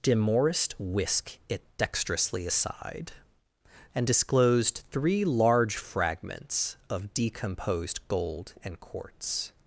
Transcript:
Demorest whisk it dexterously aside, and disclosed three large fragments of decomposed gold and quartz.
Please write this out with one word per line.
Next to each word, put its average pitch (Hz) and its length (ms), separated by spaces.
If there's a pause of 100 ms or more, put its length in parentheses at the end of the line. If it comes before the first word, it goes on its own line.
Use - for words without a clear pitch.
Demorest 120 760
whisk 92 580 (100)
it 98 140 (160)
dexterously 92 720
aside, - 680 (800)
and 123 140
disclosed 123 840
three 180 320
large 117 520
fragments - 1000 (100)
of 101 260
decomposed 95 920
gold 87 460 (100)
and 92 160
quartz. - 720 (140)